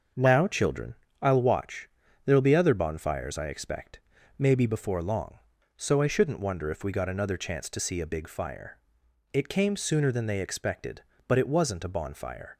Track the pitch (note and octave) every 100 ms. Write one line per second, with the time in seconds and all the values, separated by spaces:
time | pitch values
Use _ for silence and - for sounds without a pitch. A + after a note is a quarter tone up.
0 | _ - C3 C3 F#3+ - E2+ B1+ A1+ -
1 | _ _ C#3 C3 B2 F2 - - - _
2 | _ _ - C#3 C3+ D3+ F3 G2+ D#2+ D#2
3 | - C#2+ B1+ D2+ D2+ C#2 - - - -
4 | _ _ _ - C3+ C3 A#2 A2 - F2+
5 | E2+ G#2+ - - _ _ _ _ - C#3+
6 | D3 - F#3 A2 G2 F2+ D2+ D#2 G2+ G2
7 | F2+ F#2+ G2+ F2+ - E2 - - - F2+
8 | D#2 D#2+ D#2+ - E2+ G#1+ - - _ _
9 | _ _ _ C#3 C#3+ F#3+ G3+ G3+ - D#3
10 | C#3+ A#2+ A2 G2+ F2+ - G#2+ F2 - -
11 | _ _ - B2+ A#2+ D#3 D3+ F2 F2 F2
12 | C#2+ C#2+ B1 A1+ -